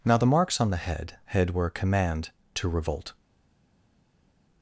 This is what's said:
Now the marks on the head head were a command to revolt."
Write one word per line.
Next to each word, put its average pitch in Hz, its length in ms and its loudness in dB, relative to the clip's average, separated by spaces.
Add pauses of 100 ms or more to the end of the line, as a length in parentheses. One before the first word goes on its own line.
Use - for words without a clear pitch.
Now 117 140 4
the 117 80 2
marks 156 340 2
on 110 120 2
the 85 100 -4
head 80 320 -6 (120)
head 90 260 0
were 87 160 0
a 82 40 -2
command 92 600 -2 (240)
to - 120 -4
revolt." 80 460 -4 (1500)